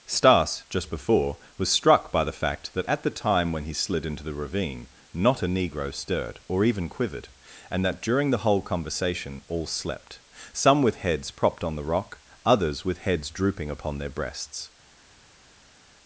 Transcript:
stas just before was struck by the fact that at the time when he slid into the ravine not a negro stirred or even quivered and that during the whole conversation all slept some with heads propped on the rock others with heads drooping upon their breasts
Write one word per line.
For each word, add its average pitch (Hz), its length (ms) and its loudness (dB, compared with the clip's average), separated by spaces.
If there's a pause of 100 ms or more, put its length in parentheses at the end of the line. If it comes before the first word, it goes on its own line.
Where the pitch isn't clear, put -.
stas - 640 4
just - 200 -2
before 78 480 2 (220)
was 92 100 0
struck - 420 4
by 82 120 2
the 73 100 -2
fact - 400 -6
that 92 140 -2
at 143 160 -2
the 147 80 0
time 90 400 0
when 78 140 -4
he 78 80 -6
slid 80 320 -2
into 76 180 -6
the 76 100 -6
ravine 73 540 -4 (260)
not 110 300 2
a 90 40 0
negro 73 460 -2
stirred 69 540 -4
or 92 160 2
even 101 260 0
quivered 76 400 -6 (400)
and 92 160 0
that 92 160 -2
during 135 300 0
the 120 80 2
whole 101 220 2
conversation 85 880 -4
all 82 200 -4
slept - 540 -8 (320)
some 143 280 4
with 117 140 4
heads 80 340 -2
propped - 340 0
on 80 120 -2
the 73 100 -6
rock 85 340 -2 (240)
others 92 400 2
with 90 160 -2
heads 82 300 -2
drooping 92 400 -2
upon 73 300 -6
their 71 100 -6
breasts - 640 -8 (1300)